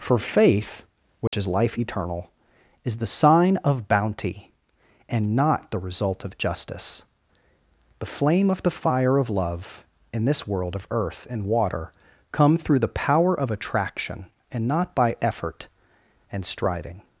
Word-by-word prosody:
For 125 - +2
faith, 110 - +3 0.4
which - - -3
is 100 - -1
life 105 +6 0
eternal, 90 -7 -5 0.5
is 115 -3 -2
the 115 - -4
sign 165 - +7
of 135 - -1
bounty, 100 -2 -1 0.6
and 110 -2 -1
not 150 +4 +2
the - - -4
result 95 +1 -3
of - - -11
justice. - - 0 1.0
The - - -8
flame 175 +7 +2
of 190 - -2
the 180 - +2
fire 130 -2 +2
of 135 - -1
love, 90 -3 -5 0.3
in 115 0 -2
this 140 -2 +1
world 90 -2 -3
of 100 - -8
earth - - -4
and 110 -5 -6
water, 100 -7 -1 0.4
come 150 +2 +5
through 150 -4 +2
the 115 - +1
power 170 +9 +2
of 135 -5 -2
attraction 105 - -4 0.3
and 115 -2 -3
not 165 +6 -1
by 120 -3 +2
effort - - -4 0.6
and 100 -1 -6
striving. 90 0 -4
115 Hz, 150 wpm, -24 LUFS, 100-145 Hz, 1.0 s, sign